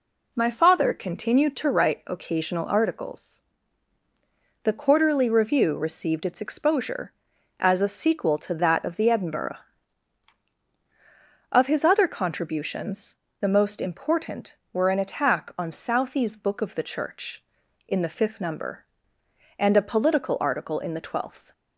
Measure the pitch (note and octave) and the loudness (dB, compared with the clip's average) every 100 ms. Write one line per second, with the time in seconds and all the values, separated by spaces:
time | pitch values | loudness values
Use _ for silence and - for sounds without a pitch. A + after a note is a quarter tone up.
0 | _ _ _ - A#3 A#3 F4 F4+ - - | _ _ _ -4 -2 4 4 6 2 0
1 | F#3 E3+ - B3+ D4 C#4+ D4+ F#3 D#3+ - | -6 -4 2 4 4 2 0 4 2 0
2 | - F3 - D#3+ D#3 E3+ D#3+ G#3 A3 - | -6 -10 -2 -2 -2 -4 0 0 0 -4
3 | - - - - _ _ _ _ _ _ | -10 -8 -8 -10 _ _ _ _ _ _
4 | _ _ _ _ _ _ A3 A3 - D4+ | _ _ _ _ _ _ -4 0 4 4
5 | D#4 C#4+ B3 A3+ A3 C#4+ F3 C#3+ D#3+ - | 4 2 2 2 2 2 2 2 -4 -2
6 | D#3+ D#3+ F3+ - G3+ - D4 D#4 - - | -2 -2 -2 -6 -6 -2 0 0 -4 -8
7 | - _ _ _ _ _ F#3 F#3 G3 - | -10 _ _ _ _ _ 0 2 0 0
8 | D#4+ D#4+ E3 D3+ - D#3+ E3 E3 - E3+ | 0 0 0 -2 -2 0 2 2 -2 0
9 | A3 A3+ F3+ C#3+ C2 - _ _ _ _ | 0 2 -2 -4 -6 -8 _ _ _ _
10 | _ _ _ _ _ _ _ _ _ _ | _ _ _ _ _ _ _ _ _ _
11 | _ _ _ _ _ A#3+ C4 D4 D#4+ G4+ | _ _ _ _ _ 2 2 2 4 4
12 | F4+ - F3 - D#3+ D#3 C#3+ - - F#3+ | 2 0 -4 -4 -6 -4 -6 -6 -8 -8
13 | - - _ _ G3 G3+ G#3 - F#3 E3+ | -10 -12 _ _ 2 2 2 -2 -6 -6
14 | - E4 - G#3+ - - _ F3+ F#3 F#3+ | -2 -2 -2 -10 -10 -16 _ 0 0 0
15 | G3 - C#4 E3+ - - E3+ - - A#3 | -2 0 0 0 -2 -8 -4 -4 0 0
16 | C4 C#4 A3+ G#3+ G3+ G3+ F#3 - - - | 0 -2 -2 -2 -4 -2 -6 -4 -6 -6
17 | - - - - _ _ _ _ _ F#3+ | -8 -8 -12 -12 _ _ _ _ _ -2
18 | E3 - G#3+ - F3 D#3 B1+ - _ _ | -2 0 -2 -2 -8 -6 -8 -10 _ _
19 | _ _ _ _ _ - G3+ G#3 G#3 A3 | _ _ _ _ _ 0 4 4 2 2
20 | C#4 D#4 - D#3+ C#3+ C3 - D#3 E3+ D#3+ | 2 0 -2 -2 -2 -2 -4 -6 -4 -8
21 | - D#3 - - - _ _ | -6 -6 -6 -14 -20 _ _